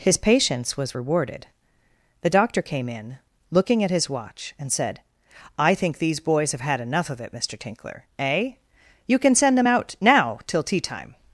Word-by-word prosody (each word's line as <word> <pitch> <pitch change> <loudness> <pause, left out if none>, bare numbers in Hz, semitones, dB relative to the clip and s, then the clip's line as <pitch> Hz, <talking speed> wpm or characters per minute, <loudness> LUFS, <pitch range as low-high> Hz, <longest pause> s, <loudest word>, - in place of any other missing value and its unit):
His 185 -4 +4
patience 155 - +2
was 135 -3 -6
rewarded; 150 +8 -3 0.7
the 170 - 0
Doctor 195 -1 +3
came 135 -6 -6
in, 120 +2 -11 0.3
looking 195 +6 +2
at 195 - 0
his 175 -5 +1
watch, 130 -5 -10
and 135 -3 -8
said, - - -2 0.6
"I 190 - +4
think 180 -5 -3
these 160 -2 -1
boys 155 -2 +1
have 145 -3 -9
had 140 -3 -1
enough 150 +7 -3
of 135 -4 -9
it, 115 - -13
Mister 120 -3 -5
Tinkler, - - -14 0.2
eh? 170 - 0 0.6
You 260 +2 +4
can 265 0 +5
send 265 +1 +5
them 245 -1 +4
out 245 -1 +1
now 260 +6 +5
till 165 -4 -1
tea 185 0 -2
time." - - -9
160 Hz, 185 wpm, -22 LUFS, 135-200 Hz, 0.7 s, can